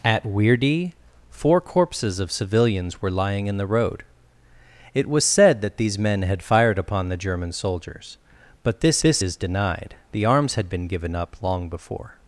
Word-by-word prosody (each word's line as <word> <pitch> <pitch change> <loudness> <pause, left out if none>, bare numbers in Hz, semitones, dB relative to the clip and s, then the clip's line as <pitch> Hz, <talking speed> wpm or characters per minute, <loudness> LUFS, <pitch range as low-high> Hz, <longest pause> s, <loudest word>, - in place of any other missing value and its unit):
"At 110 -1 +2
Weerde 125 - +2 0.4
four 155 - +3
corpses 125 - -1
of 95 -3 -5
civilians 105 -6 0
were 95 - -2
lying 100 +2 -2
in 100 0 -3
the 100 0 -3
road. 115 +2 -1 0.9
It 135 +1 0
was 150 0 +3
said 195 - +7
that 105 -2 -5
these 110 -3 -1
men 105 -2 0
had 90 -2 -3
fired 110 +4 +4
upon 95 -1 -3
the 90 - -4
German 90 -2 -5
soldiers; 90 -2 -7 0.5
but 115 - -2
this 160 -2 +4
this 155 -10 +4
is 90 -3 -3
denied. 95 -1 -4 0.2
The 105 0 -2
arms 135 +3 +3
had 110 -6 -3
been 90 -1 -6
given 85 -2 -6
up 85 0 -6
long 90 -2 -3
before. 85 - -12
100 Hz, 175 wpm, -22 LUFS, 90-115 Hz, 0.9 s, said